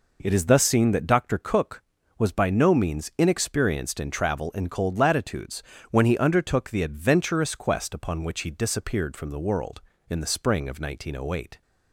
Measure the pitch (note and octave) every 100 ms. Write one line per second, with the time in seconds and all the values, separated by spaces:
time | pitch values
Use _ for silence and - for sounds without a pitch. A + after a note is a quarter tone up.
0 | _ _ F#2+ F#2+ E2+ C3+ - B2 A#2 G2
1 | E2 A#2+ - G#2 - G#3+ - - _ _
2 | _ _ G#2+ - F#2+ G2 E3 D#3+ F2+ D2+
3 | - - E3+ F#3 - D3 A#2+ C#2+ B1+ -
4 | D2 - E2+ D2 D#2+ G2 F2+ - F#2+ F#2
5 | C#3+ D#3 - C2 - - - - - A2
6 | A#2 A#2+ D3 F3 - C3 - G#2 D#2+ D2
7 | F#2 D#3+ - E3 D3+ - - D#2 - -
8 | - E2 E2 - F2 D2 A2+ - - G#2+
9 | D2+ - D2+ G2+ G2 F#2+ A#1 - - _
10 | _ E2+ D2+ - B2+ F#2+ C#2 C#2 D2+ C2+
11 | D#2 C2+ C#2 E2+ - - _ _ _